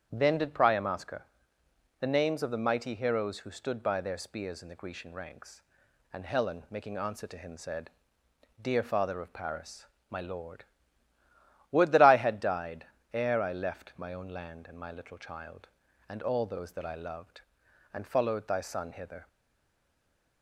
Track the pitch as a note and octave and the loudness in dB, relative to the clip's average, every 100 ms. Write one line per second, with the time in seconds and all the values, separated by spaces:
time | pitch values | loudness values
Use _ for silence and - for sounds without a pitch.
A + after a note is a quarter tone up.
0 | _ A2 C#3+ D#3 D3 - A#2+ G#2+ G2 F2+ | _ 2 4 4 -2 4 6 6 0 -4
1 | - - - _ _ _ _ _ _ _ | -8 -14 -14 _ _ _ _ _ _ _
2 | C3 C#3+ D3+ D3+ C#3 A#2 A2+ A#2+ B2 G#2 | 0 2 2 0 -2 0 2 0 -2 -2
3 | B2 A2+ G#2 F#2+ G2+ - C3+ A#2 G#2 F#2+ | 0 0 -2 -6 -14 -8 -6 0 0 0
4 | F#2 F2 - A2 F#2+ E2+ F2 E2+ F#2+ - | -2 -6 -8 -8 -6 -8 -12 -12 -12 -12
5 | E2+ F2 E2+ - - - _ _ _ _ | -12 -12 -12 -14 -20 -20 _ _ _ _
6 | _ F#2 F#2 B2+ G#2+ E2+ D#2+ G#2+ G#2+ G2+ | _ -12 -2 0 0 -4 -8 -10 -6 -4
7 | G#2 G#2+ G#2 F2+ F2 E2 - D#2+ E2 _ | -4 -6 -12 -12 -14 -12 -8 -8 -8 _
8 | _ _ _ _ _ - B2 B2 G#2+ G#2+ | _ _ _ _ _ -10 0 0 2 0
9 | F#2+ F2+ E2+ - E2+ D#2+ E2 - - _ | 0 -2 -8 -8 -6 -6 -10 -18 -20 _
10 | _ F#2 F2+ F2+ E2 F2+ - _ _ _ | _ -8 -6 -8 -10 -16 -20 _ _ _
11 | _ _ _ _ _ _ _ D3 E3+ D3+ | _ _ _ _ _ _ _ 6 8 12
12 | C#3 B2+ A#2+ G#2 G#2 F2 E2+ E2 - _ | 12 12 6 0 0 0 -4 -10 -16 _
13 | _ A#2 B2 A#2+ F#2+ F2+ F#2 E2+ - - | _ -2 0 2 0 -2 -4 -6 -18 -12
14 | F2 F#2 F#2 F2+ E2+ E2 E2+ E2+ E2+ E2+ | -10 -10 -8 -10 -10 -14 -16 -14 -12 -12
15 | - F2 - E2 E2 E2+ - _ _ _ | -14 -16 -14 -12 -12 -16 -20 _ _ _
16 | _ G#2 - B2 G#2+ F#2+ F2 - E2+ E2 | _ -6 0 0 0 -4 -8 -8 -8 -8
17 | E2+ E2 F2+ - _ _ _ _ _ G2+ | -8 -10 -14 -20 _ _ _ _ _ -12
18 | G2+ C3 A#2 A2 - F#2+ - G2+ E2+ F2+ | 0 0 2 -2 -2 -4 -2 -8 -8 -12
19 | F2 F2 - _ _ _ _ _ _ _ | -14 -14 -18 _ _ _ _ _ _ _
20 | _ _ _ _ | _ _ _ _